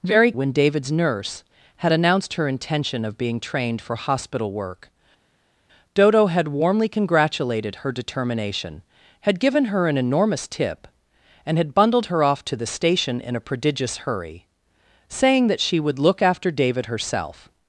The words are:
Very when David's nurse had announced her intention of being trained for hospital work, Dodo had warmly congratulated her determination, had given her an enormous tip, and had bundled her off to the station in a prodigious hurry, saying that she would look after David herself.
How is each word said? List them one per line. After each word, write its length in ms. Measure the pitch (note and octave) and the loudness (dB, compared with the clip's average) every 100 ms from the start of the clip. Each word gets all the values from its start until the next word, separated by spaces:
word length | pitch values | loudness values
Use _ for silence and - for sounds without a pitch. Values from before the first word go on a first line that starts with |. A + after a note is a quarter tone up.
Very 280 | F3+ G#3+ A#3 | 4 4 4
when 220 | A#2+ C3+ | 2 0
David's 400 | C3 D3 D3 C3 | 4 4 2 -2
nurse 500 | D#3 E3 G#2+ - - _ _ _ _ | 0 0 -2 -6 -12 _ _ _ _
had 140 | E3+ | 2
announced 440 | D#3+ E3+ F#3+ - | 4 4 2 0
her 120 | - D3 | -4 -2
intention 560 | C3 - D3+ C#3 B2 | -4 -4 -4 -2 -4
of 140 | A2 G#2 | -6 -4
being 240 | A#2+ A#2 | -4 -4
trained 400 | - C#3+ A#2+ A2+ | -4 -4 -2 -4
for 160 | - - | -6 -8
hospital 560 | - C3+ - B2+ G#2+ | -2 -4 -4 -6 -4
work, 380 | G2+ F#2+ F2+ - _ _ _ _ _ _ _ _ _ _ | -4 -8 -10 -20 _ _ _ _ _ _ _ _ _ _
Dodo 320 | - G#3 A3 G#3 | 4 6 6 4
had 220 | E3+ D#3 | 2 0
warmly 400 | C#3+ E3 G#3+ A3 | 0 2 2 0
congratulated 880 | A3 F#3+ E3 D#3 - B2+ A2+ G#2+ - | 0 2 2 2 0 -2 -2 -4 -6
her 160 | C#3 | -6
determination, 880 | B2 A#2+ - A#2+ A2+ G#2 G2 F2 D#2 _ _ _ _ | -6 -6 -4 -4 -2 -4 -6 -10 -14 _ _ _ _
had 180 | G#3 F#3 | -4 0
given 260 | C4+ C#4+ A#3+ | 2 2 0
her 200 | G3 E3+ | 0 0
an 100 | C#3 | 0
enormous 520 | B2 C#3+ G#3+ D#3+ - | 0 0 0 -2 -8
tip, 400 | - A#2 D#2 - _ _ _ _ _ - | -4 -4 -4 -16 _ _ _ _ _ -2
and 100 | D#3+ | -2
had 180 | D#3 | 2
bundled 320 | F#3+ A3 A#3+ A3+ | 4 4 2 0
her 140 | F3 | 2
off 220 | C#3+ C#3 | 2 0
to 120 | - A#2 | -4 -6
the 100 | A#2 | -6
station 540 | - E3+ F3+ - B2 | -2 0 0 -2 -6
in 160 | A#2+ A#2+ | -4 -8
a 40 | |
prodigious 580 | - B2+ D3+ C#3 B2+ - | -6 -2 -2 -2 -6 -6
hurry, 460 | - G#2+ E2 E2+ _ _ _ _ _ _ _ | -6 -6 -8 -14 _ _ _ _ _ _ _
saying 400 | - C4+ C4 A#3+ | 0 2 4 2
that 140 | F#3 | 0
she 180 | - E3+ | 0 0
would 220 | D3+ C3+ | 0 2
look 200 | D#3 F#3+ | 0 4
after 300 | F#3 F3+ F#3 | 0 2 -4
David 360 | D3+ B2+ B2 A#2 | 0 0 0 -4
herself. 640 | A#2 - A2 D#2 - - _ | -6 -4 -4 -6 -12 -20 _